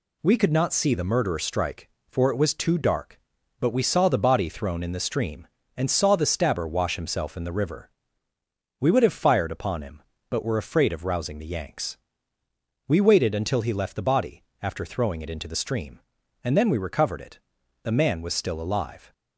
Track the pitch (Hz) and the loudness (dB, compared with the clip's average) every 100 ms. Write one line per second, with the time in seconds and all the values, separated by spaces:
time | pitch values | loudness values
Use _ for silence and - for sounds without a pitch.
0 | _ _ 165 240 175 156 170 - 151 95 | _ _ 2 4 4 2 0 0 0 0
1 | 87 120 98 78 - - 76 - - _ | 2 0 0 -2 -2 -2 -2 -4 -18 _
2 | _ - 131 123 151 - - 170 117 78 | _ 0 0 2 0 0 0 2 2 0
3 | - - _ _ _ _ 123 120 127 180 | -4 -20 _ _ _ _ -2 0 0 2
4 | 185 127 120 127 82 - 101 85 87 90 | 2 4 4 2 0 -2 -4 -2 -4 -4
5 | - 147 92 76 - _ _ - 131 - | -4 -4 -4 -6 -18 _ _ -6 -2 2
6 | 202 196 151 - 165 98 82 87 87 - | 4 4 2 2 0 0 -2 0 -2 -4
7 | 85 95 76 - 85 90 95 78 - _ | -6 -4 -6 -6 -4 -2 -4 -6 -16 _
8 | _ _ _ _ _ _ _ _ 143 240 | _ _ _ _ _ _ _ _ 2 4
9 | 226 - 151 113 82 80 101 85 71 73 | 4 4 4 4 2 -4 -4 -4 -8 -16
10 | _ _ _ 120 113 110 - - 131 82 | _ _ _ -4 -2 -2 0 2 2 0
11 | 90 87 80 76 78 85 73 - - - | -2 -2 -4 -10 -8 -8 -8 -10 -12 -12
12 | _ _ _ _ _ _ _ _ - 165 | _ _ _ _ _ _ _ _ 0 4
13 | 202 202 113 104 107 127 113 101 95 - | 6 6 4 0 0 0 0 -2 -4 -2
14 | 107 131 82 - _ _ 98 - 90 - | 0 0 -2 -12 _ _ -8 -6 -8 -2
15 | 117 80 78 78 80 80 - 127 73 60 | -2 -2 -6 -8 -8 -8 -4 -6 -6 -16
16 | _ _ _ _ 123 156 233 120 92 - | _ _ _ _ 0 2 2 0 0 0
17 | 143 76 64 - _ _ _ _ 117 117 | 0 -2 -12 -20 _ _ _ _ -2 2
18 | 156 85 85 - - 80 82 101 71 - | 2 0 -4 -4 -4 -4 -2 -2 -4 -10
19 | - _ _ | -20 _ _